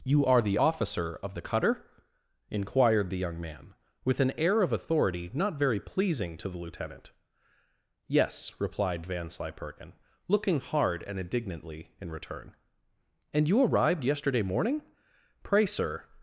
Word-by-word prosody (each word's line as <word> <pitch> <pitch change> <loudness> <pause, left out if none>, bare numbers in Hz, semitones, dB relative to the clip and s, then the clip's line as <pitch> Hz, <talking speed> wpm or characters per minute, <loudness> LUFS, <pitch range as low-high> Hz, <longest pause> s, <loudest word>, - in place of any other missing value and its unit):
"You 140 +1 +4
are 130 -1 +6
the 100 -2 0
officer 85 - +1
of - - -7
the - - -6
cutter?" - - +1 0.7
inquired 105 -1 +3
the 95 - -3
young 85 -2 -4
man, 75 -3 -11 0.3
with 130 +2 +1
an 130 -1 +4
air 195 +7 +4
of 180 - +2
authority 90 - 0
not 175 +1 -1
very 130 -8 +2
pleasing 135 - -1
to 95 - -6
the 90 -1 -8
lieutenant. 85 -1 -10 1.0
"Yes," - - +1
replied 90 -4 -2
Vanslyperken, 85 -3 -7 0.3
looking 190 -7 +2
hard 130 - 0
and 100 -1 -6
indignantly 85 -6 -6
in 85 -4 -8
return. 80 - -10 0.8
"And 150 +1 +3
you 245 +8 +6
arrived 175 - +3
yesterday 140 -4 +1
morning? 230 - 0 0.6
Pray, 205 +1 +4
sir - - 0
115 Hz, 140 wpm, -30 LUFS, -, 1.0 s, are